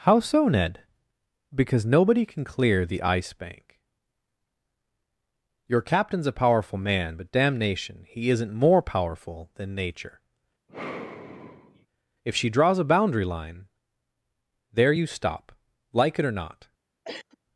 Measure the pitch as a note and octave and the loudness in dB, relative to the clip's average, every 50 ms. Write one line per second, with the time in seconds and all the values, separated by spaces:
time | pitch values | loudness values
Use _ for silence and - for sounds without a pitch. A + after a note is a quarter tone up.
0 | - F#3+ G#3+ A#3 A3+ - - D4+ D4+ A#3+ C#3+ G2 E2+ D#2+ F2+ - _ _ _ _ | 6 6 4 4 4 2 2 2 4 4 2 2 2 0 -4 -10 _ _ _ _
1 | _ _ _ _ _ _ _ _ _ _ D3 C3+ C3 - C3+ A#2+ G#2 A2+ B2+ D#3+ | _ _ _ _ _ _ _ _ _ _ -2 -2 0 2 2 0 2 4 4 6
2 | F#3+ G3 A#3+ A#3+ A3 - - D#3 C3+ - - - B2+ A#2 G2+ F#2 F2+ E2 F#2+ F2 | 6 6 4 2 0 -2 -6 -10 -10 -8 -2 0 2 2 4 2 0 -2 -4 -4
3 | F2 F2+ F2+ F2+ F2 - - _ F2+ E2+ - - _ _ _ _ _ _ _ _ | 0 0 0 0 -2 -6 -14 _ -16 -16 -16 -20 _ _ _ _ _ _ _ _
4 | _ _ _ _ _ _ _ _ _ _ _ _ _ _ _ _ _ _ _ _ | _ _ _ _ _ _ _ _ _ _ _ _ _ _ _ _ _ _ _ _
5 | _ _ _ _ _ _ _ _ _ _ _ _ _ - A#2+ A#2+ - - E3 F#3+ | _ _ _ _ _ _ _ _ _ _ _ _ _ 0 0 0 2 2 0 0
6 | G#3 - - F3+ D3+ C#3+ - - B2+ A#2+ A#2 A2+ G2+ - - G2 F#2+ G2+ G2+ F#2+ | 2 0 -4 -2 -2 -2 -2 2 2 4 4 2 0 -2 -8 -6 -2 0 0 0
7 | F2 D#2+ E2 E2+ F2+ - - B2+ C3+ C#3+ C#3 A#2 G#2+ G#2 F#2+ - - - G2 F2+ | -2 -4 -8 -12 -14 -2 0 2 2 2 0 0 -2 -2 -2 -4 -8 -12 -16 -20
8 | F2 _ - A#2 A#2 B2 B2+ A2+ A#2 G2+ G#2+ A2+ C3 D#3+ F#3 F3+ - - - F#2+ | -20 _ -10 -4 0 0 0 0 0 -6 -2 2 4 6 6 4 2 0 -2 -2
9 | F2+ E2+ E2 - - - E2 E2 E2 _ _ - G2 G2 G2 G2 F#2+ F2+ - - | -2 -2 -4 -10 -12 -14 -14 -14 -16 _ _ -12 -10 -8 -6 -4 -4 -6 -6 -10
10 | - - - _ _ _ _ _ _ _ _ _ _ _ - - - - - - | -16 -18 -18 _ _ _ _ _ _ _ _ _ _ _ -14 -12 -12 -10 -10 -12
11 | - - - - - - - - - - - - _ _ _ _ _ _ _ _ | -12 -14 -16 -18 -18 -18 -18 -18 -20 -20 -20 -20 _ _ _ _ _ _ _ _
12 | _ _ _ _ _ A#2+ - - - A2+ G#2+ C3 D#3 F3 F#3+ F#3 E3 C#3 D#3+ F#3 | _ _ _ _ _ -6 -4 -2 -2 0 2 2 2 4 2 0 2 2 2 2
13 | A3 G3+ B2+ - F#2+ F2+ E2+ E2 D#2 D#2+ E2+ F2 F#2+ _ _ _ _ _ _ _ | 2 2 0 0 -2 -2 -4 -8 -10 -12 -16 -18 -20 _ _ _ _ _ _ _
14 | _ _ _ _ _ _ _ _ _ _ _ _ _ _ _ A#2 A#2+ C#3 D3+ E3+ | _ _ _ _ _ _ _ _ _ _ _ _ _ _ _ 2 4 4 4 0
15 | E3 - - - - F2+ D#2+ - _ - - _ _ _ _ _ _ _ - A2+ | -2 -4 -6 -4 -4 -4 -4 -4 _ -20 -20 _ _ _ _ _ _ _ 0 0
16 | C3 D#3+ - - D3 C3+ G#2+ F#2+ E2 D#2 - _ - _ _ _ _ _ _ _ | 0 2 0 -2 -2 -2 -2 -6 -8 -10 -14 _ -20 _ _ _ _ _ _ _
17 | _ - - - - _ _ _ _ _ _ | _ -16 -16 -16 -18 _ _ _ _ _ _